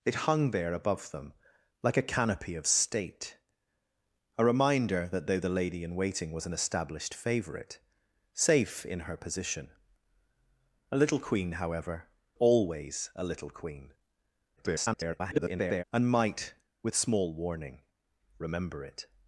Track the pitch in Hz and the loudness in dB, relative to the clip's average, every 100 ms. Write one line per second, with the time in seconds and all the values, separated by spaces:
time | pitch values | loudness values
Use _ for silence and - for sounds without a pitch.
0 | - - - 156 143 104 85 87 104 95 | 0 2 2 4 4 2 0 0 0 0
1 | - 73 69 - _ _ _ _ 120 135 | -4 -12 -12 -18 _ _ _ _ 2 2
2 | 131 - 113 98 - 82 73 - - 110 | 2 0 2 0 -4 -4 2 2 2 -2
3 | 90 - - - _ _ _ _ _ _ | -4 -10 -16 -16 _ _ _ _ _ _
4 | _ _ _ - 117 127 139 139 113 92 | _ _ _ 2 4 6 4 4 2 0
5 | 90 92 76 95 90 92 90 87 85 87 | 0 -2 0 0 2 0 0 -2 -6 -2
6 | 98 - 82 80 85 82 - 90 76 78 | -2 -2 -4 -6 -6 -4 -2 -2 -4 -6
7 | - - 117 120 90 - - - _ _ | -8 -6 -2 -2 -2 -10 -12 -18 _ _
8 | _ _ _ - - 151 101 - - 90 | _ _ _ 0 4 4 4 -4 -8 -6
9 | 82 82 85 92 92 80 69 - _ _ | -6 -8 -6 -6 -4 -6 -10 -20 _ _
10 | _ _ _ _ _ _ _ _ _ 139 | _ _ _ _ _ _ _ _ _ 4
11 | 147 143 - 107 90 85 85 85 87 85 | 4 4 2 0 0 -2 -2 -2 -4 -8
12 | - _ _ _ 120 120 92 78 73 - | -10 _ _ _ 6 6 4 -4 -8 -10
13 | - - 90 80 73 - 85 71 69 _ | -10 -6 -4 -4 -8 -10 -10 -10 -16 _
14 | _ _ _ _ _ _ - 80 - 113 | _ _ _ _ _ _ -2 0 0 -2
15 | 82 82 95 147 - 92 92 90 90 120 | -4 -4 -2 0 0 -2 0 0 0 0
16 | 123 120 110 - - - _ _ 113 - | 4 4 2 -2 -10 -14 _ _ -4 -2
17 | - 107 90 80 87 82 71 64 _ _ | 0 0 0 -4 -6 -6 -10 -14 _ _
18 | _ _ _ _ 82 85 90 76 69 - | _ _ _ _ -4 -2 -4 -6 -12 -14
19 | - _ | -18 _